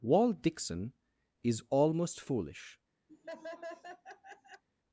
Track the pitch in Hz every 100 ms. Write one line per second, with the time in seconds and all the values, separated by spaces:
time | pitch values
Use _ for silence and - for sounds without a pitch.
0 | 110 175 240 185 - - - 85 104 _
1 | _ _ _ _ 120 113 - 139 156 160
2 | 170 - - 127 76 - - - _ _
3 | _ 311 320 320 320 339 339 339 - 359
4 | 762 - - - 784 762 _ _ _